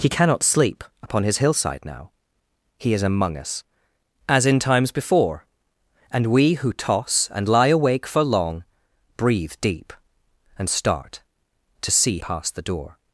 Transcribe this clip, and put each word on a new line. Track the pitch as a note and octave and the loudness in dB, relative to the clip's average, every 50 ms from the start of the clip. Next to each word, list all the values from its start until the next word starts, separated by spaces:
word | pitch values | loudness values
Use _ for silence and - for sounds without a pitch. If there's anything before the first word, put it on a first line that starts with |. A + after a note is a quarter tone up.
He | - C#3 | 0 0
cannot | - - E3+ E3+ C3+ - | 2 4 4 2 2 2
sleep | - - - D#3 C#3+ G#2 - _ - - _ _ - | 0 0 2 2 2 2 0 _ -20 -20 _ _ -12
upon | - - G#2+ | -4 -2 0
his | G2+ G#2 G2+ | 0 0 0
hillside | - C3+ D3 D#3 - - D2+ C2+ C2+ - | 2 2 2 2 0 -2 -4 -6 -6 -12
now. | D#2 C2+ B1 C#2 - _ _ _ _ _ _ _ _ _ _ _ _ _ _ | -14 -14 -14 -18 -20 _ _ _ _ _ _ _ _ _ _ _ _ _ _
He | - A#2+ A2 | -2 -2 0
is | G2+ G2+ | 0 0
among | F#2+ G2 G2 G2 F2+ D#2 | 0 2 0 0 -2 -4
us: | C#2 C2+ - - - _ _ _ _ _ _ _ _ _ _ _ _ _ | -8 -10 -10 -10 -12 _ _ _ _ _ _ _ _ _ _ _ _ _
as | - C#3 C3 B2 | 0 0 2 4
in | C3+ C3+ C3 | 4 2 2
times | - C3 C3 B2 B2+ B2+ | 2 2 2 2 2 0
before! | - C#3+ - - F#3 F3 A#2 E2 D2+ D2+ _ _ _ _ _ _ _ _ _ _ _ _ _ _ | -4 -8 -2 2 2 2 2 2 -2 -10 _ _ _ _ _ _ _ _ _ _ _ _ _ _
And | - B2 A#2 | -2 -2 0
we | A2+ A#2 C3 C#3+ D#3 F3 | 2 4 4 4 4 2
who | C#3+ - A#2+ G2 | 0 -2 -4 -4
toss | - - - G#2 G2+ B2+ - - - - - | -4 -2 0 0 0 0 -2 -2 -2 -2 -2
and | - G2+ G2+ | -4 -4 0
lie | G#2 A2+ A#2 B2 | 4 4 4 6
awake | C#3 D#3+ D#3+ D3 C3 B2+ C3 - | 4 4 4 2 2 0 0 -4
for | - - D3+ D3+ | -2 0 0 2
long | C#3+ A2 F#2+ E2+ E2 E2 E2 F2 _ _ _ _ _ _ _ _ _ _ | 2 2 0 0 -2 -6 -8 -12 _ _ _ _ _ _ _ _ _ _
Breathe | - A2 B2 A#2 G2 D#2+ D2+ - _ | -2 0 2 2 0 -2 -6 -8 _
deep, | - A2 F2 D#2 - - - _ _ _ _ _ _ _ _ _ _ _ _ | -2 -2 -2 -4 -10 -20 -20 _ _ _ _ _ _ _ _ _ _ _ _
and | - G2 | -8 -6
start, | F2+ - - - A2 E2+ C#2+ C2 - - - _ _ _ _ _ _ _ _ _ _ _ _ | -4 -4 -2 0 0 -2 -2 -6 -16 -20 -20 _ _ _ _ _ _ _ _ _ _ _ _
to | - - | -6 -2
see | G2 - - B2 F#2+ E2 | 0 0 2 0 -2 -4
pass | - - F2+ D#2+ - - | -4 -6 -8 -6 -6 -8
the | _ - | _ -8
door. | E2 - - D#2+ C#2 - - _ _ _ | -6 -6 -6 -6 -6 -12 -16 _ _ _